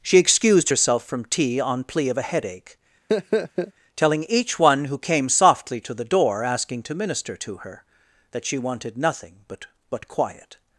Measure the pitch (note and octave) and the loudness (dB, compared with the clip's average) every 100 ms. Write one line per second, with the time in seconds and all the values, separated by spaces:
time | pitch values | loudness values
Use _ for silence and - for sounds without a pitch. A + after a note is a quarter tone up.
0 | - F#3 F3 - A3+ F#3+ - C3 - A#2+ | 6 4 6 4 6 4 4 0 2 0
1 | - B2+ A2+ - C3 B2 B2+ B2+ B2+ E3 | -2 -8 -4 -2 0 0 -2 -4 -4 -4
2 | C3+ B2 B2 E3+ G#2 F#2 - _ _ _ | -2 -4 -4 -4 -6 -12 -20 _ _ _
3 | _ G#3+ - A3 E3 - F3+ _ _ - | _ -2 0 -2 -2 -6 -8 _ _ 0
4 | D#3 D#3 D#3+ A#3 A#3+ - D#3+ C#3 C#3+ C3+ | 2 2 0 -2 -2 4 6 6 -2 -8
5 | - D#3 C3 - F#3 C3+ - A#2+ - A2+ | -2 0 0 6 6 4 -4 -10 -8 -10
6 | A2+ F#3+ C3+ G2+ A#2+ B2 - B2 - D#3 | -2 2 2 0 -2 -2 -4 -10 -8 -8
7 | G#3 D3 - F#2 - F#2+ G2 F#2 _ _ | -6 -6 -8 -12 -12 -12 -14 -18 _ _
8 | _ _ _ A#2+ - C#3 B2 A#2+ A#2+ A2+ | _ _ _ -10 -6 -4 -4 -6 -8 -2
9 | D#3+ - F2 F#2 _ A2 - _ _ B2 | -2 -2 -16 -20 _ -18 -18 _ _ -10
10 | - - A2+ E2 - - _ | -6 -4 -4 -4 -20 -20 _